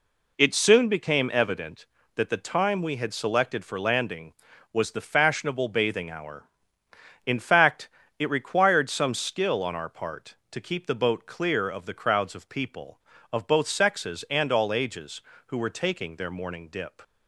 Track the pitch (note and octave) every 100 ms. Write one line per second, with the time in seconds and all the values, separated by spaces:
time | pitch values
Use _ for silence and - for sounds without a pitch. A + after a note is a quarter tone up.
0 | _ _ _ - C#3 - - A3+ A#3 G3+
1 | - D3 B2+ A#2+ A2+ F2+ D#2+ - - _
2 | _ - A#2 G#2+ - F3 G3+ G3 E3 B2+
3 | A#2 - A2 A#2 B2+ A2+ - G2 G#2 B2
4 | A2+ E2+ D#2+ _ _ - _ A2+ A2 A2
5 | - D3 D#3 - D3+ B2+ B2 A2 G#2+ G2
6 | E2+ D#2+ D2+ D2 _ _ _ _ _ -
7 | - _ - B2 - E3+ D#3 - - _
8 | _ _ D3 C#3 - F3+ F#3+ E3+ C3+ -
9 | C#3 A#2 - - F#3+ A#2 F2+ E2+ E2 -
10 | F2 D2+ - _ _ - - F3 - A#2
11 | A#2+ A2+ - - E3+ C3 G2 F2+ F2+ -
12 | A#2+ G#2 G2 F#2+ _ C#3 C3 E2+ C#2+ _
13 | _ - _ A#2 - D#3 C#3+ - G3+ -
14 | F#2 E2+ - C#3+ C#3+ A#2+ G#2+ A2 C3 -
15 | D2 - - - _ B2+ A2+ - F3+ F3+
16 | E2 E2 F2+ F2+ F2+ F2 D#2+ F#2 E2 -
17 | - _